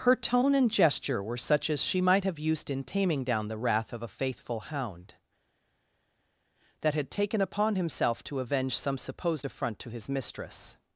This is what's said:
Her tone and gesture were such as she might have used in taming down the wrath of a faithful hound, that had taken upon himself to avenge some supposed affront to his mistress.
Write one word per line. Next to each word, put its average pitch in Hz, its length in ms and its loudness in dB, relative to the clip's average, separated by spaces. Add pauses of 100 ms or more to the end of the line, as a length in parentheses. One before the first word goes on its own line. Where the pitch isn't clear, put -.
Her 247 140 6
tone 247 400 2
and 254 160 4
gesture 139 500 2
were 113 160 -4
such 147 320 0
as 147 140 0
she - 180 0
might 185 220 4
have 175 160 -4
used 156 320 -2
in 135 120 -2
taming 175 400 0
down 110 260 0
the 110 80 -4
wrath 113 360 0
of 113 80 -6
a 117 60 -6
faithful 123 540 -4
hound, 104 520 -6 (1700)
that 151 140 2
had 147 160 -2
taken 202 320 0
upon 208 340 0
himself 160 480 0
to 139 160 -4
avenge 131 380 0
some 139 180 0
supposed 151 500 -4
affront 127 360 -4
to - 100 -10
his 113 180 -8
mistress. - 680 -6 (180)